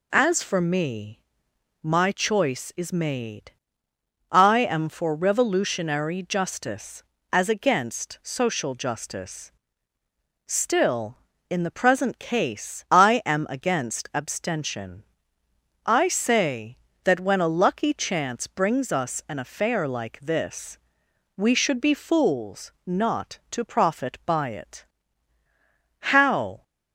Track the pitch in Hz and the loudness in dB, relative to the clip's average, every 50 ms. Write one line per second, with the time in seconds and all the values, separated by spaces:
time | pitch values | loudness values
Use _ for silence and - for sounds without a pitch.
0 | _ _ - 226 262 330 349 - - - 202 185 175 170 180 185 170 139 117 107 | _ _ 2 2 4 4 2 -2 -2 -2 0 0 0 0 0 0 -2 -4 -6 -8
1 | 104 107 107 _ _ _ _ _ _ _ _ _ _ _ _ _ - 156 156 170 | -10 -14 -16 _ _ _ _ _ _ _ _ _ _ _ _ _ -4 0 2 2
2 | 180 190 196 - - - 220 208 175 139 127 - - - - - 175 - 185 175 | 2 0 0 -2 -2 0 2 2 2 0 -2 -6 -10 -12 -10 -10 -8 -4 -4 -2
3 | 165 151 139 127 117 110 107 101 _ - _ _ _ _ _ _ _ _ _ _ | -2 -2 -4 -6 -8 -10 -12 -16 _ -20 _ _ _ _ _ _ _ _ _ _
4 | _ _ _ _ _ _ 160 180 190 202 220 240 247 - 160 156 160 156 - - | _ _ _ _ _ _ 6 6 8 8 6 4 2 0 0 -2 -2 -4 -4 -4
5 | 170 160 151 151 175 196 208 240 247 226 185 185 202 - - - 170 160 147 147 | -2 -2 -2 0 0 2 2 2 2 2 2 0 -2 -2 -4 -4 -4 -2 -2 -2
6 | 151 156 175 185 180 _ - 196 185 - - - - 131 104 - - - - - | -2 -4 -4 -6 -6 _ -2 -2 -2 -2 -6 -10 -8 -8 -8 -10 -12 -18 -20 -20
7 | _ _ _ _ _ _ - 180 185 202 220 202 - 269 240 160 123 117 - - | _ _ _ _ _ _ 2 2 2 2 -2 0 2 2 2 2 -2 -4 -8 -10
8 | - _ - - _ - - - 247 226 - - - 143 131 120 - 131 117 - | -12 _ -14 -18 _ -10 -2 0 0 0 0 -2 -4 -4 -6 -4 -4 -4 -4 -4
9 | - - - 98 92 - - - - - _ _ _ _ _ _ _ _ _ _ | -8 -10 -10 -10 -10 -12 -14 -18 -18 -20 _ _ _ _ _ _ _ _ _ _
10 | _ _ _ _ _ _ _ _ _ - - - - - 349 359 294 170 127 117 | _ _ _ _ _ _ _ _ _ -6 -4 -4 -2 0 2 2 2 2 2 -2
11 | 113 107 123 _ _ _ _ _ _ _ 180 180 170 165 _ - - 247 269 262 | -4 -8 -10 _ _ _ _ _ _ _ -4 -2 -2 -4 _ 2 4 4 4 4
12 | 285 226 - _ - - 240 233 175 127 104 - - - - - - _ 160 180 | 0 -4 -4 _ -8 -4 -2 -2 -2 -2 -4 -8 -10 -14 -14 -16 0 _ 8 8
13 | 196 214 233 247 - - 151 151 151 - 139 131 - 180 185 160 123 113 - - | 10 8 6 2 2 0 0 0 0 -4 -6 -4 -2 0 0 0 0 -4 -6 -8
14 | - - - 147 147 - - - - 180 165 156 143 - - 110 98 92 90 98 | -10 -6 -6 -6 -4 -4 -10 -6 -4 -4 -4 -4 -4 -6 -8 -8 -10 -10 -12 -16
15 | - _ _ _ _ _ _ _ _ _ _ _ _ _ _ _ _ - 220 262 | -20 _ _ _ _ _ _ _ _ _ _ _ _ _ _ _ _ 0 2 2
16 | 349 370 - - - - 233 220 180 151 131 113 107 110 123 _ _ _ _ _ | 2 2 0 -2 0 2 2 2 2 0 -2 -6 -10 -14 -18 _ _ _ _ _
17 | _ 185 185 175 185 190 196 190 175 165 160 170 196 269 - - - 294 285 - | _ 2 2 2 4 2 2 4 4 2 4 4 4 4 4 2 -2 -2 -2 -2
18 | - - 196 160 143 127 120 - - - _ - 185 202 240 269 262 - 165 135 | -4 -4 -2 -2 -2 -4 -6 -8 -10 -12 _ -2 0 0 2 -2 -2 -2 -2 -2
19 | 127 - - - _ - 156 139 123 - - - 202 226 247 208 160 139 123 120 | -2 -4 -8 -12 _ -8 -8 -8 -8 -10 -4 -4 -2 0 0 -2 -2 -2 -4 -6
20 | 117 110 - - 139 147 165 147 104 87 - - - - - _ _ _ _ _ | -6 -8 -12 -12 -4 -2 0 0 -2 -4 -8 -14 -16 -16 -18 _ _ _ _ _
21 | _ _ _ _ _ _ _ - 196 233 254 - - - 277 240 - 294 294 - | _ _ _ _ _ _ _ 0 2 2 2 2 2 0 0 0 2 0 0 0
22 | - - 339 330 285 196 143 120 110 101 98 - - - _ _ _ 185 180 190 | 0 0 2 4 4 4 2 0 -6 -10 -14 -16 -18 -20 _ _ _ -4 -2 0
23 | 226 226 160 104 95 _ - - _ _ - - 233 _ - 247 202 170 - - | 0 0 -2 -4 -6 _ -16 -20 _ _ -8 -8 -8 _ 2 4 4 4 2 -2
24 | 135 127 - - _ - 170 156 143 123 107 85 - _ - - - _ _ _ | -6 -8 -8 -6 _ -2 0 0 -2 -4 -8 -10 -14 _ -20 -20 -20 _ _ _
25 | _ _ _ _ _ _ _ _ _ _ _ _ _ _ _ _ _ _ _ _ | _ _ _ _ _ _ _ _ _ _ _ _ _ _ _ _ _ _ _ _
26 | - - - 277 277 277 214 147 113 95 92 - _ _ _ _ _ _ | -4 4 4 4 4 4 2 0 -2 -4 -8 -14 _ _ _ _ _ _